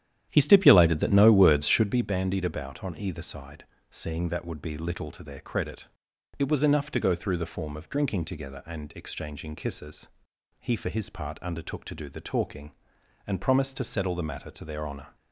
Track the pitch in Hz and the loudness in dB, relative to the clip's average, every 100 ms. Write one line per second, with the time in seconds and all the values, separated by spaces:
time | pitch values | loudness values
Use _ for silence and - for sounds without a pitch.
0 | _ _ _ - - 196 143 95 85 80 | _ _ _ 2 6 8 10 10 8 4
1 | - 101 110 101 87 73 - - 104 123 | 4 6 8 8 6 6 2 0 0 0
2 | 110 92 95 95 85 78 69 71 95 - | -2 -2 0 -2 -2 -4 -8 -8 -10 -6
3 | 101 82 - 73 69 73 - _ _ - | -6 -6 -8 -10 -12 -16 -20 _ _ -6
4 | 87 82 85 85 85 78 80 76 82 82 | -4 -2 -2 -2 -4 -6 -6 -4 -4 -4
5 | 76 - 73 69 - 104 78 - - _ | -6 -8 -12 -12 -4 -4 -4 -8 -18 _
6 | _ _ _ - 143 147 147 143 - 123 | _ _ _ -6 -2 2 4 2 0 0
7 | 101 85 104 87 85 - 78 76 - 143 | 0 0 -2 -2 -4 -6 -6 -8 -6 -4
8 | 143 95 80 76 69 69 - 80 76 - | -2 -2 -4 -6 -8 -10 -10 -10 -10 -12
9 | - - 76 73 78 78 - - 76 - | -10 -8 -8 -8 -10 -6 -6 -6 -12 -14
10 | - _ _ _ _ _ - 117 92 98 | -20 _ _ _ _ _ -4 -2 -2 -4
11 | 101 - 73 78 90 82 80 - - 78 | -6 -6 -8 -6 -6 -6 -6 -10 -10 -10
12 | 73 76 - 123 104 - 73 _ _ _ | -10 -10 -4 -4 -4 -8 -14 _ _ _
13 | _ _ - 95 - 131 139 - - - | _ _ -4 -2 2 2 0 -2 -2 -2
14 | 92 85 78 69 - - 78 76 76 69 | -2 -2 -4 -6 -12 -12 -8 -6 -6 -8
15 | 69 _ _ | -14 _ _